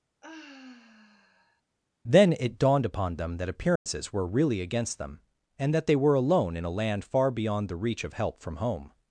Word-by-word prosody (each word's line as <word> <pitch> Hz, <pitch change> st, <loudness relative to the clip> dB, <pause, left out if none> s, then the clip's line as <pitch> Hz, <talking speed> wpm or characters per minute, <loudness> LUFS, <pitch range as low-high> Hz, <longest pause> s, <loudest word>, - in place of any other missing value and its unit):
Then 175 Hz, +4 st, +8 dB
it 120 Hz, -3 st, -4 dB
dawned 135 Hz, -2 st, +4 dB
upon 95 Hz, -6 st, -4 dB
them 85 Hz, 0 st, -7 dB
that 90 Hz, +1 st, -5 dB
appearances 175 Hz, -, -2 dB
were 100 Hz, -3 st, -2 dB
really 115 Hz, -, +1 dB
against 110 Hz, +5 st, -4 dB
them, 70 Hz, +1 st, -11 dB, 0.4 s
and 140 Hz, +2 st, 0 dB
that 160 Hz, -1 st, 0 dB
they 155 Hz, -, +5 dB
were 145 Hz, +1 st, +4 dB
alone 135 Hz, -, +2 dB
in 85 Hz, -, -7 dB
a 85 Hz, -, -4 dB
land 105 Hz, +2 st, -3 dB
far 130 Hz, 0 st, +1 dB
beyond 105 Hz, -3 st, -3 dB
the 90 Hz, -, -7 dB
reach 115 Hz, +4 st, -4 dB
of -, -, -8 dB
help -, -, -4 dB
from -, -, -11 dB
home. 70 Hz, +1 st, -5 dB
115 Hz, 180 wpm, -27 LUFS, 90-140 Hz, 0.4 s, Then